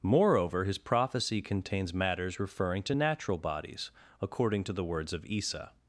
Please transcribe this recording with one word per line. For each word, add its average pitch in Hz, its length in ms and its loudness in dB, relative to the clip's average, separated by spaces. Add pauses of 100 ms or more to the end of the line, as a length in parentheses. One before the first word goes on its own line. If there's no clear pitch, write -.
Moreover 98 600 6
his 98 160 0
prophecy 120 600 0
contains 95 520 -2
matters 90 460 0
referring 95 440 -2
to 143 120 -2
natural 147 440 0
bodies, 78 540 -6 (300)
according 104 440 0
to 101 80 -4
the 90 100 -2
words 82 280 -4
of 85 140 -6
Isa. - 480 -6 (140)